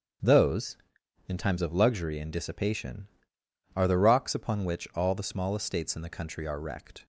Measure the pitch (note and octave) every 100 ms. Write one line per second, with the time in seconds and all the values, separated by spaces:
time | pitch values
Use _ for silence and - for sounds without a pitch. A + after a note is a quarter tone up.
0 | _ _ G#2 C3+ D#2 F#2+ - - _ _
1 | _ _ - F2+ G#2 F2+ E2 E2+ A#2 G#2
2 | D#2+ D2+ D#2 E2+ - - G2+ G#2+ - D2+
3 | G2 _ _ _ _ _ _ F#2 F#2 F2+
4 | G#2 B2+ - - - G#2 F#2 E2+ - E2+
5 | F#2 F#2+ - G2 F#2 G#2 - F2+ D#2 -
6 | E2 - E2 - D#2 D2 D#2 B1+ - -